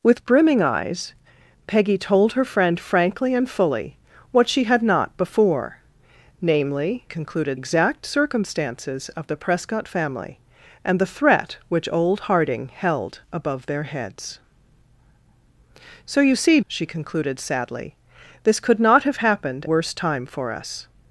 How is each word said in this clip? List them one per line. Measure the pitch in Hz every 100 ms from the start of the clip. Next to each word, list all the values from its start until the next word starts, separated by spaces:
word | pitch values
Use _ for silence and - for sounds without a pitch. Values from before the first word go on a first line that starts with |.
With | 226 240
brimming | - 262 320 262
eyes | 151 98 - 180 - _ _ _ _ _ -
Peggy | 220 202 190
told | - 196 220
her | 254
friend | 262 - 180 175
frankly | - 180 175 - 254
and | 254 247
fully | - 175 117 - - _ - -
what | 247 240
she | 277
had | 220 240
not | 226 170 101
before, | - 180 - 208 143 - - _ _ _ _ _ _
namely, | 170 151 139 143 160 196 _
concluded | 170 151 165 151
exact | 135 131 165 185 - -
circumstances | 285 294 233 196 - 139 120 - 135 -
of | - 147
the | 151
Prescott | - 175 - 220 -
family | 185 151 123 - - _ _ - -
and | - 185
the | 185
threat | - 294 196 - - _
which | 170 -
old | 170 170 196
Harding | - 180 147 117 127
held | - 185 143 90 - _
above | 170 147 135 -
their | 143
heads. | 147 147 104 - - - _ _ _ _ _ _ _ _ _ _ _ _ _ - - - -
"So, | 285
you | 277 254
see," | - 311 196
She | - 160
concluded | 165 147 165 143 135
sadly, | - 131 120 120 - _ _ - - -
"this | - 214
could | - 220
not | 220 254
have | 277 262
happened | 226 208 147 139 147
worse | 160 165
time | - 170 139 123
for | - 123
us." | 110 - - - _ _